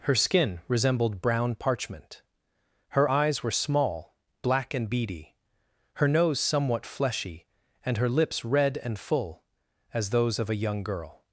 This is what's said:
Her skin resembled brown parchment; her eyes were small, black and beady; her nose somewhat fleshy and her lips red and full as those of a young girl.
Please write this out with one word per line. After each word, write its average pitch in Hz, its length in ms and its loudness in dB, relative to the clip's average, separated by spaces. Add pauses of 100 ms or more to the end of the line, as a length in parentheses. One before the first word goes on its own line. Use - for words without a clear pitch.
Her 135 100 2
skin 117 520 2
resembled 117 540 2
brown 120 320 0
parchment; - 680 -4 (760)
her 139 100 4
eyes 143 380 0
were 117 80 -2
small, 123 640 -2 (260)
black 127 320 0
and 117 160 -2
beady; 101 460 -4 (600)
her 147 120 2
nose 156 320 4
somewhat 135 460 0
fleshy 107 640 -4 (380)
and 123 120 0
her 120 100 2
lips 143 380 0
red 135 360 2
and 113 160 -4
full 101 460 -4 (500)
as 104 180 -2
those 120 280 2
of 107 100 -2
a 110 60 0
young 104 280 -2
girl. 87 500 -6